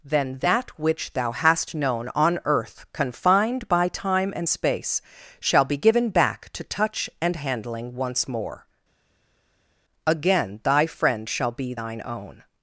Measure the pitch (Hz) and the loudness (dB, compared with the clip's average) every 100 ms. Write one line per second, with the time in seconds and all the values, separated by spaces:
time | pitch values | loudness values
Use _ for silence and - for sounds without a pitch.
0 | 143 147 135 131 175 220 254 - 156 156 | 0 0 0 0 2 0 -2 -2 0 0
1 | - 131 120 117 160 165 - 156 143 117 | -4 -2 -2 2 4 4 -2 0 0 0
2 | 120 - 160 175 - 139 113 - - - | -2 2 2 2 2 2 0 -14 -16 -4
3 | 135 - 180 196 220 254 220 175 180 - | -4 2 4 4 2 -2 0 2 2 -2
4 | 196 185 190 - 170 - 151 113 - - | 0 0 0 -2 -4 0 0 -2 -4 -8
5 | - - - - - 151 135 147 214 220 | -8 -20 -20 -8 2 2 2 4 4 4
6 | 240 175 123 113 - - - - 214 - | 2 2 2 0 -14 -14 -10 -2 -2 -2
7 | - _ 175 160 139 123 117 117 120 123 | -10 _ -2 -2 -4 -4 -4 -8 -8 -4
8 | 127 123 - 120 92 - _ _ _ _ | -4 -4 -4 -4 -6 -8 _ _ _ _
9 | _ _ _ _ _ _ _ _ _ _ | _ _ _ _ _ _ _ _ _ _
10 | - 160 165 185 104 104 - 143 160 - | -2 0 2 0 0 -4 0 2 2 2
11 | 147 110 110 - 127 117 127 117 113 113 | 0 0 -4 -2 -2 -2 -6 -6 -6 -8
12 | - 120 98 67 _ _ | -8 -8 -10 -16 _ _